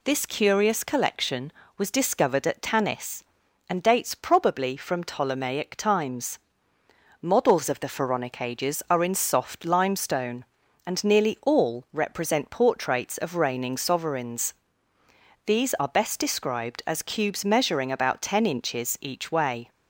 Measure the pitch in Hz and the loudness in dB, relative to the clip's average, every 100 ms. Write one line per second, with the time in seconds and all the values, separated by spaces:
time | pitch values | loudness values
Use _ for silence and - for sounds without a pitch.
0 | - 285 - - 208 196 208 226 - 285 | 0 -2 -2 2 4 4 2 0 -2 0
1 | 196 - - 127 139 - - - 196 269 | 0 0 -4 -4 -8 -14 -20 -6 -2 0
2 | - - 143 135 - - - 220 190 - | -2 2 2 2 0 -4 0 2 2 -2
3 | - - _ _ _ _ - 180 220 240 | -8 -12 _ _ _ _ -6 0 4 2
4 | - - - 359 208 - 131 135 - 175 | 0 -10 2 4 4 0 -4 -4 -4 -4
5 | 175 - 135 131 127 139 - - 214 196 | -4 -2 -2 -2 -2 -4 -6 -4 0 2
6 | 139 123 - - _ _ _ _ _ _ | 0 -6 -8 -10 _ _ _ _ _ _
7 | _ _ 165 214 254 175 - 139 139 - | _ _ 2 4 6 4 2 -4 -4 -2
8 | 131 127 123 - 123 120 135 151 - 175 | -2 0 -4 -6 -6 -4 -4 -4 0 2
9 | 175 190 - 131 - - 165 175 190 196 | 2 0 2 0 0 -8 0 2 2 0
10 | - 143 123 120 - _ _ _ - 180 | -2 -2 -4 -8 -14 _ _ _ -6 -2
11 | 208 208 214 - - 294 131 117 - 147 | 4 4 4 0 2 4 2 -2 -8 -2
12 | 151 - 165 151 - - 240 - - 127 | -2 -2 -2 -2 -2 2 2 2 -2 -2
13 | 110 - 170 175 143 127 127 127 - 175 | -2 -8 -6 0 0 0 -4 -4 0 0
14 | 160 135 120 117 - _ _ _ _ _ | 0 -6 -6 -6 -6 _ _ _ _ _
15 | _ _ _ _ - 220 262 - 139 190 | _ _ _ _ 0 2 2 0 0 0
16 | 226 - 294 - 147 120 117 - - 160 | 0 -2 -4 -2 -4 -4 -6 -8 -6 -6
17 | - - 208 196 202 220 269 147 131 135 | -6 -2 -2 -2 2 2 2 -2 -2 0
18 | 131 - - 202 226 127 - 120 123 - | 0 -2 0 2 2 0 -4 -6 -6 -6
19 | 135 131 - 160 143 120 120 _ | -8 -10 -4 0 0 -4 -10 _